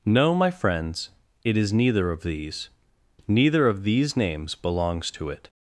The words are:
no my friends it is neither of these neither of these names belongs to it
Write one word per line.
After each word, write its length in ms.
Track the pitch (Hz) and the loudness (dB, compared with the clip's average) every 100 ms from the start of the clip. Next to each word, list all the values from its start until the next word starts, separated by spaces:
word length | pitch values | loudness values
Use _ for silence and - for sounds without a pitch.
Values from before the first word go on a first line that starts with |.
no 280 | - 117 151 | 4 4 4
my 160 | 180 185 | 2 0
friends 640 | 180 101 85 80 82 - _ _ _ | 0 0 0 -4 -8 -12 _ _ _
it 120 | 117 | -2
is 160 | 107 104 | 0 2
neither 380 | 107 127 107 87 | 2 2 2 0
of 140 | 82 | -2
these 460 | 87 78 76 - - _ _ _ _ _ - | -6 -6 -8 -12 -14 _ _ _ _ _ 0
neither 400 | 107 147 156 131 | 2 4 4 2
of 160 | 98 | 0
these 340 | 104 117 143 131 | 0 0 0 0
names 380 | 95 76 78 | -2 -2 -8
belongs 560 | - 87 87 87 85 - | -6 -4 -2 -2 -2 -8
to 200 | - 78 | -8 -10
it 200 | 71 - _ | -10 -16 _